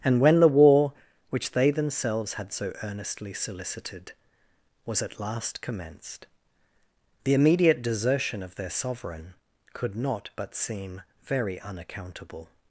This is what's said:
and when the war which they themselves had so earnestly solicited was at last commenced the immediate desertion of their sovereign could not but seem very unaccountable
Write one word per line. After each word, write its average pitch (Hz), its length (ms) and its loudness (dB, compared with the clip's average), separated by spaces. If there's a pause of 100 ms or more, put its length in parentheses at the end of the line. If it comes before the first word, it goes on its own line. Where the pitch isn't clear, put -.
and 127 180 4
when 156 180 8
the 165 80 8
war 143 460 8 (360)
which - 220 -4
they 131 200 4
themselves 131 640 -4
had 101 180 -10
so 98 220 -6 (100)
earnestly 101 500 -8
solicited 92 800 -10 (720)
was 110 160 -4
at - 180 -8
last 110 420 -6
commenced - 640 -10 (960)
the 135 100 2
immediate 156 480 4
desertion 117 640 -2
of 90 120 -14
their 92 140 -8
sovereign 90 680 -8 (380)
could 107 220 -6
not 117 400 -4
but - 200 -8
seem 95 460 -8 (220)
very 110 380 -2
unaccountable 90 880 -12 (200)